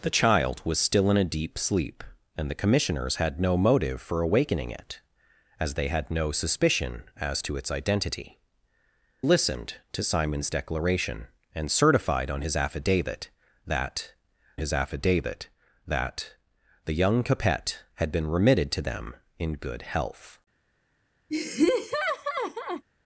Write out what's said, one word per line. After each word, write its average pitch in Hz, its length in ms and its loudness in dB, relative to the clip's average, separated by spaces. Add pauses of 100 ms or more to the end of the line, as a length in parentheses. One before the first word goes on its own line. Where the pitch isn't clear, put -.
The - 80 -2
child 78 560 4
was 80 140 0
still 101 320 4
in 101 60 6
a 101 60 4
deep 80 360 -4
sleep, - 440 -2 (320)
and 76 140 -4
the 71 120 -6
commissioners 90 560 0
had 78 220 -2
no 90 160 2
motive 90 460 2
for 85 200 -2
awakening 82 500 0
it, - 280 -14 (600)
as 73 160 -2
they 71 140 0
had 78 200 -2
no 80 220 0
suspicion 73 720 0 (160)
as 69 240 -4
to 73 120 -6
its 67 140 -8
identity. 76 720 -2 (840)
Listened 101 540 0 (180)
to - 100 -4
Simon's 76 460 0
declaration, 78 800 -2 (260)
and 76 180 -4
certified 80 580 2
on 69 120 -4
his 73 160 -2
affidavit 78 720 0 (360)
that - 460 -4 (460)
his 76 160 -2
affidavit 71 760 0 (380)
that 65 480 -4 (520)
"the 78 60 -2
young 95 300 4
Capet - 640 -2 (100)
had 80 160 -2
been 78 160 0
remitted 85 460 4
to - 100 -4
them 58 320 -8 (240)
in 80 140 -2
good 65 300 -8
health." - 580 -6 (2750)